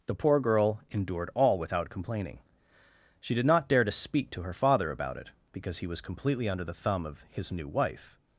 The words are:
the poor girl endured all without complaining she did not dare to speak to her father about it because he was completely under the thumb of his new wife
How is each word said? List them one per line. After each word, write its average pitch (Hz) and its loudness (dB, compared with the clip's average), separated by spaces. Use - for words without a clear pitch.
the 107 -2
poor 147 4
girl 107 4
endured 90 -2
all 117 4
without 85 -2
complaining 98 -6
she - -4
did 120 0
not 156 4
dare 127 6
to 104 2
speak - -2
to - -8
her 87 -6
father 123 2
about 65 -4
it 64 -14
because 90 -6
he - -6
was 85 -4
completely 120 -4
under 92 -4
the 82 -8
thumb 92 -2
of 73 -12
his - -6
new 80 -6
wife 92 -6